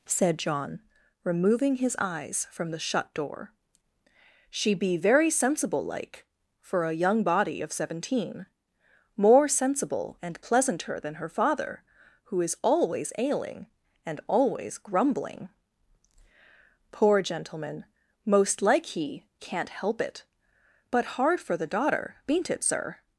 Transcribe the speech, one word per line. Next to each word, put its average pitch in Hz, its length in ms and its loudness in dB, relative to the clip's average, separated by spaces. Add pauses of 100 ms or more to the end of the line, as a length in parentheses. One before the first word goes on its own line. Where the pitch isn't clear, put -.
said 165 340 0
John, 151 420 -4 (420)
removing 220 520 2
his 254 240 0
eyes 165 520 -4
from 165 200 -6
the 160 80 -8
shut - 340 -2
door. - 400 -8 (960)
"She - 240 0
be 180 240 0
very 262 320 6
sensible 247 540 0
like, - 420 -10 (340)
for 175 260 -2
a 160 80 -2
young 185 300 4
body 175 400 2
of 151 100 -6
seventeen; - 760 -4 (680)
more 240 320 8
sensible 254 760 -2
and 175 200 -10
pleasanter - 580 0
than 151 160 -8
her 156 140 -10
father, - 540 -2 (420)
who 180 160 -2
is 170 200 -2
always 247 560 0
ailing, 233 500 -4 (380)
and 156 220 -8
always 202 500 0
grumbling. 208 720 -2 (1400)
Poor 208 300 4
gentleman! 160 640 -8 (400)
most 202 360 4
like 262 260 4
he - 380 -6 (140)
can't - 300 -6
help 220 320 -4
it. - 240 -6 (680)
But 240 240 0
hard 311 240 2
for - 180 -4
the 165 100 -4
daughter - 500 -2 (100)
bean't 320 240 0
it, - 140 -4
sir?" - 380 -4 (180)